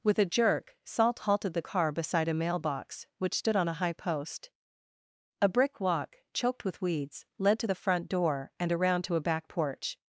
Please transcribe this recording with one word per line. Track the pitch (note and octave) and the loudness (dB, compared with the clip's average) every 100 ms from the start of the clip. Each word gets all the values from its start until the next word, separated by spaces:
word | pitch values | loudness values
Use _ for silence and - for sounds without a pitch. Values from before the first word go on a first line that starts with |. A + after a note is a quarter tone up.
With | G#3+ G#3 | 2 2
a | |
jerk, | F#3 - A#3 D3+ - _ | 2 4 4 2 -2 _
Salt | - - A3+ A#3+ | -8 0 0 0
halted | - G3+ F#3+ | 0 0 0
the | E3 | -4
car | - F#3+ D#3+ | -2 0 0
beside | D3+ D#3 E3+ D#3+ | 0 -2 0 0
a | |
mailbox | D#3+ E3 F3 D#3 C#3 - - - _ | 0 -2 -2 -2 -4 -8 -16 -18 _
which | F#3 | -4
stood | - A3+ G#3 | 0 0 2
on | E3+ | 0
a | |
high | D#3+ F3+ | -2 -4
post. | E3+ F#3 D#3 D3 - - _ _ _ _ _ _ _ _ _ | -2 -4 -4 -6 -12 -18 _ _ _ _ _ _ _ _ _
A | G3 | 2
brick | A#3 C#4 - | 4 0 0
walk, | F#3 D#3+ C3 _ _ | 0 0 -4 _ _
choked | - A#3+ B3+ | -4 -4 -2
with | G3 - | -6 -2
weeds, | F3+ D#3+ C#3+ - - - | -2 -2 -4 -10 -20 0
led | G3 A3 | 2 2
to | G#3+ | 0
the | |
front | F#3 - F3+ E3 | -2 0 0 0
door | F3+ E3+ C#3 C3+ _ | 0 2 0 -6 _
and | E3+ | -2
around | E3+ F#3 F3+ F3+ | 2 2 0 0
to | E3 | 0
a | |
back | D3+ D#3+ _ | 0 -2 _
porch. | - D3 C3 - - _ | -2 -2 -2 -10 -10 _